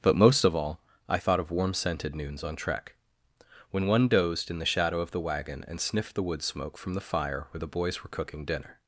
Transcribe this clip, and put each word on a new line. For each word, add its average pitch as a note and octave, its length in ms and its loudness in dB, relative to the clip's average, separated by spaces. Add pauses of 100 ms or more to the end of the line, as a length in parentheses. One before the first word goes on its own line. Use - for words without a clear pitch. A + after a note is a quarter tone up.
But G2+ 140 4
most A2 280 8
of F2 120 4
all D2+ 240 -4 (280)
I F2+ 100 0
thought F2+ 240 2
of E2+ 120 -6
warm F#2 220 0
scented D#2 420 -4
noons D2 280 -8
on D#2 120 -6
trek, - 400 -6 (760)
when F#2+ 160 0
one A#2 200 6
dozed F2+ 420 2
in E2+ 100 -4
the D#2+ 60 -4
shadow E2+ 360 0
of E2+ 100 -4
the F2+ 80 -2
wagon D2+ 480 -6
and E2+ 140 -8
sniffed - 340 -2
the G2+ 80 -2
wood E2 200 -4
smoke - 340 -6
from F#2 160 -6
the F#2+ 80 -4
fire D2 500 -4
where E2+ 80 -8
the D#2+ 80 -4
boys F2 360 -4
were - 60 -12
cooking D#2 360 -8
dinner. D#2+ 300 -6 (120)